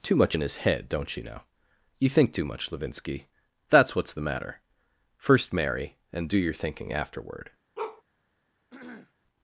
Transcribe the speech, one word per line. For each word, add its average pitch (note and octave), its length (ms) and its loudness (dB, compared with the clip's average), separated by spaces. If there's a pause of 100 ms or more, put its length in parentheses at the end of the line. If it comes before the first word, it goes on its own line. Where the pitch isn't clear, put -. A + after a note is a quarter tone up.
"Too G3 120 2
much G2+ 220 4
in D#2+ 80 0
his C#2+ 160 -2
head, D#2+ 320 0
don't D2 280 -4
you A#1 60 -8
know. A1 180 -14 (580)
You C3 100 4
think C3+ 240 4
too E2+ 120 -2
much, A1+ 240 -6
Levinsky. C#2+ 560 -6 (440)
That's C#3 260 6
what's - 180 0
the D2+ 80 -6
matter. C#2+ 400 -6 (560)
First - 360 4
marry, C#2+ 440 -2 (160)
and E2 160 -4
do G2+ 80 2
your F2+ 160 2
thinking D2 400 -6
afterward. - 560 -8 (1900)